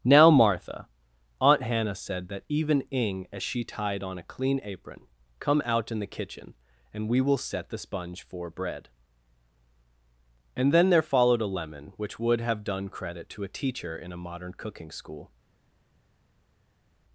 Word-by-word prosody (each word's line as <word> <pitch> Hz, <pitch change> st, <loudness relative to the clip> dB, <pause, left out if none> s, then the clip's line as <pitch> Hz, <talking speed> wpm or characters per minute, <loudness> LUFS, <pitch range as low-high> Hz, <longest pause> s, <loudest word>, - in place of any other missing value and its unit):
"Now, 150 Hz, +6 st, +11 dB
Martha," 110 Hz, -, +4 dB, 0.5 s
Aunt -, -, +7 dB
Hannah 110 Hz, -3 st, -1 dB
said 90 Hz, -2 st, -6 dB
that 100 Hz, -1 st, -8 dB
even 150 Hz, -1 st, +2 dB
ing 105 Hz, -8 st, -2 dB
as 100 Hz, -, -7 dB
she 120 Hz, -2 st, -2 dB
tied 105 Hz, -3 st, -4 dB
on 95 Hz, -1 st, -6 dB
a 85 Hz, -, -13 dB
clean 135 Hz, +1 st, 0 dB
apron, 100 Hz, -2 st, -11 dB, 0.3 s
"come 145 Hz, +1 st, +2 dB
out 115 Hz, -1 st, 0 dB
in 110 Hz, -, -2 dB
the 100 Hz, -, -4 dB
kitchen, -, -, -10 dB, 0.4 s
and 110 Hz, +1 st, -4 dB
we 125 Hz, +2 st, +4 dB
will 140 Hz, +1 st, +4 dB
set -, -, -5 dB
the -, -, -7 dB
sponge 90 Hz, -2 st, -7 dB
for 90 Hz, -2 st, -9 dB
bread." 90 Hz, +2 st, -6 dB, 1.7 s
And 135 Hz, +2 st, +3 dB
then 170 Hz, +2 st, +7 dB
there 170 Hz, -3 st, +7 dB
followed 125 Hz, -5 st, +4 dB
a 100 Hz, -3 st, -2 dB
lemon 75 Hz, -2 st, -7 dB
which 105 Hz, -1 st, -6 dB
would 115 Hz, 0 st, +2 dB
have 115 Hz, -3 st, -2 dB
done 95 Hz, -1 st, -3 dB
credit 85 Hz, -2 st, -9 dB
to 100 Hz, -, -7 dB
a -, -, -6 dB
teacher 100 Hz, -8 st, -4 dB
in 90 Hz, +1 st, -11 dB
a 90 Hz, 0 st, -10 dB
modern 90 Hz, +1 st, -9 dB
cooking 85 Hz, -8 st, -11 dB
school. 75 Hz, -4 st, -12 dB
105 Hz, 165 wpm, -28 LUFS, 90-125 Hz, 1.7 s, Now